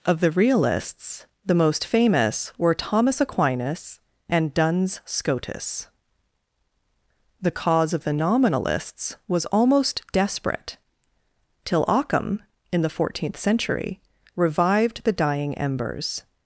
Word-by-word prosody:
Of 180 -2 +2
the 170 -2 +3
Realists 215 +11 0 0.2
the 180 - +3
most 160 -3 +3
famous 210 - +2
were 170 -1 +3
Thomas 235 - +1
Aquinas 140 - -1 0.3
and 165 -3 +1
Duns 175 +6 +1
Scotus. - - -4 1.5
The 180 -4 0
cause 165 -1 +1
of 160 -3 -2
the 150 - -1
Nominalists 215 - 0
was 175 -2 0
almost 260 +6 +3
desperate, 195 +1 -2 0.9
till - - +1
Occam 215 -7 0 0.3
in 175 - +2
the 160 - +1
fourteenth 165 +4 -4
century 210 -2 -1 0.3
revived 180 +7 +2
the 225 -2 +2
dying 145 -4 -1
embers. 135 -4 -4
175 Hz, 110 wpm, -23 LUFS, 160-215 Hz, 1.5 s, the